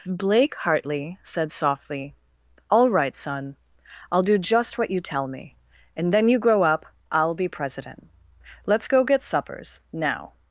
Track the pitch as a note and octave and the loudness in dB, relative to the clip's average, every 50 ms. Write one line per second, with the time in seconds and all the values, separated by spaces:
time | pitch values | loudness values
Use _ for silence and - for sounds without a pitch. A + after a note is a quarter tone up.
0 | _ F3+ F#3 F3 G3 G3 G#3 A3+ - - - - - F3 D#3 D3 - C#3+ D3+ C#3+ | _ -8 -6 -2 0 2 4 4 4 2 -2 -4 0 2 0 2 0 -4 -6 -6
1 | C#3+ D#3+ F#3 - - - - F3 D#3+ D#3 - - D#3+ C#3+ C#3 C#3 _ - D3 C#3 | -6 -10 -12 -12 -10 -6 -2 -2 -2 -2 -2 0 0 0 0 -2 _ -10 -10 -10
2 | C3+ C#3+ - _ _ _ _ _ _ _ _ - _ _ G3+ A3+ B3 B3+ G#3 E3 | -10 -12 -16 _ _ _ _ _ _ _ _ -20 _ _ 4 4 6 6 4 2
3 | C#3+ C3+ - - - D3+ C#3 C#3 C3+ C#3 C#3 _ _ _ _ _ _ - - - | 0 0 -2 -4 -4 -4 -6 -6 -8 -10 -12 _ _ _ _ _ _ -20 -20 -20
4 | - _ - F3+ F#3 G3 G#3 G3 E3+ - A3+ A#3 A#3+ - - - A3+ - G3 F3+ | -8 _ 0 0 2 4 2 2 2 2 2 2 2 0 -2 -4 -4 -2 -2 -4
5 | F3+ - D3+ C#3 C3+ C3 C3 C3 - - _ _ _ _ _ _ _ _ _ - | -4 -4 -4 -4 -4 -6 -10 -14 -16 -18 _ _ _ _ _ _ _ _ _ -2
6 | E3+ F3 F#3 G#3+ A3 A3+ B3+ A#3+ G#3+ A#3 A3 G3+ F3+ D#3 D#3 D#3 - - _ _ | 0 2 2 4 4 4 4 4 4 2 4 4 4 2 2 0 -4 -16 _ _
7 | _ _ - D#3+ D#3 E3 E3+ D#3+ F#3 F3 - - D3 C3+ - C3+ C3 C3 - - | _ _ -2 0 0 0 -2 -2 -4 -6 -4 -6 -6 -6 -6 -8 -10 -14 -18 -20
8 | - - _ _ _ _ _ _ - - - - _ - G3+ A#3 - - C4+ C4 | -20 -20 _ _ _ _ _ _ -20 -20 -20 -12 _ 0 0 0 0 2 2 2
9 | C4 C4 C#4 C4+ - - - D3 - - - - - - - - _ _ - E3 | 4 2 0 0 0 -2 -2 -2 -4 -4 -14 -10 -8 -8 -10 -10 _ _ -8 -4
10 | D#3 C#3+ B2 C#2 D2+ - _ _ _ _ | -4 -4 -4 -6 -12 -18 _ _ _ _